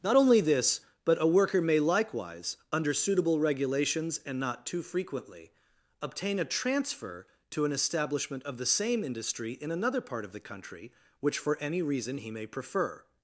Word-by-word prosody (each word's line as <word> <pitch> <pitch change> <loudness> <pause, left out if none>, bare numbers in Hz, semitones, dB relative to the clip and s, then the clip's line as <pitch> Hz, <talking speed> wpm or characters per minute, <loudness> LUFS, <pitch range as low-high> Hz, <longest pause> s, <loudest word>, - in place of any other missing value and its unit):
Not 225 +8 +5
only 255 -4 +9
this, 150 - +4 0.2
but 165 -1 +3
a 160 - +5
worker 190 +2 +5
may 160 -2 +4
likewise, 150 - -1 0.2
under 155 -1 +1
suitable 165 0 +2
regulations 145 +2 0
and 135 -2 -5
not 120 -2 -4
too 175 -1 -3
frequently, 150 - -7 0.5
obtain 200 +1 -3
a 170 - 0
transfer 255 - -2 0.2
to 150 -1 0
an 145 - -1
establishment 145 -2 -1
of 140 -4 -8
the 125 - -6
same 215 - +3
industry 115 -2 -4
in 150 +5 -7
another 245 +10 0
part 120 - -7
of 100 - -12
the 105 - -11
country - - -14 0.3
which 145 +1 0
for 150 0 -1
any 155 +5 -2
reason 135 -3 -2
he 110 -4 -10
may 110 -1 -8
prefer. 110 - -4
150 Hz, 170 wpm, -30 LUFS, 130-180 Hz, 0.5 s, only